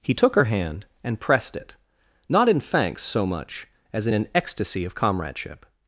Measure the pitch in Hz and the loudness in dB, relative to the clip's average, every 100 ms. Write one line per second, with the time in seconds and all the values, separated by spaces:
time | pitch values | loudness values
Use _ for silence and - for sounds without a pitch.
0 | - 127 247 - 120 104 85 85 - _ | -2 4 4 4 2 0 -2 -6 -12 _
1 | 123 113 - 131 - 76 - - _ _ | -6 -6 2 2 2 -10 -12 -20 _ _
2 | _ _ - 180 240 165 - 165 92 - | _ _ 0 4 4 2 2 0 0 -2
3 | - 113 95 85 67 - - _ _ 110 | -4 -2 0 -2 -8 -16 -18 _ _ -4
4 | 110 107 107 - - - 104 95 90 - | 0 0 0 -2 -2 -6 -4 -4 -6 0
5 | 110 92 78 - - 80 - _ | 0 0 -4 -10 -14 -16 -20 _